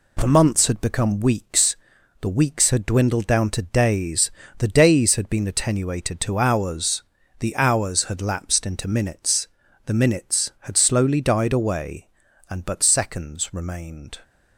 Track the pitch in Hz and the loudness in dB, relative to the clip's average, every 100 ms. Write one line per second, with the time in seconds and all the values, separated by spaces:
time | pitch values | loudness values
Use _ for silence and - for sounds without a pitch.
0 | _ - 127 151 156 117 - 110 113 - | _ -2 4 6 6 4 0 0 -2 0
1 | 110 101 123 110 _ - - - _ _ | 0 2 0 0 _ 0 0 -2 _ _
2 | _ _ 98 98 151 - - 127 101 120 | _ _ -4 0 0 2 0 0 2 2
3 | 123 117 - 113 110 117 90 123 120 101 | 2 0 0 2 2 -4 -2 2 2 0
4 | 87 80 - - - - 117 143 165 156 | -2 -4 -4 -6 -20 -6 0 6 6 6
5 | 113 - 98 110 98 - - 101 92 90 | 2 0 -2 -2 -2 -4 -4 -4 -4 -6
6 | - 85 - 101 127 117 95 82 - - | -8 -8 -4 0 2 0 -2 -4 -4 -6
7 | _ _ _ _ 117 - 131 117 98 90 | _ _ _ _ -6 0 2 2 0 -4
8 | - 92 101 92 - - 98 90 95 113 | -4 -6 -4 -6 -2 -4 -2 -8 -4 -2
9 | 98 - - - - _ _ _ - 110 | -2 -4 -4 -4 -6 _ _ _ -4 2
10 | 127 98 _ - - _ - 98 - 123 | 2 0 _ -4 -4 _ -6 0 2 2
11 | 131 147 131 110 113 127 107 87 71 71 | 2 0 0 0 0 0 0 -4 -6 -12
12 | _ _ _ _ _ 92 87 92 - - | _ _ _ _ _ -8 -8 0 2 2
13 | 107 - 76 76 - 90 87 87 82 78 | -2 -8 -10 -10 -8 -6 -8 -10 -12 -16
14 | 71 - _ _ _ | -16 -20 _ _ _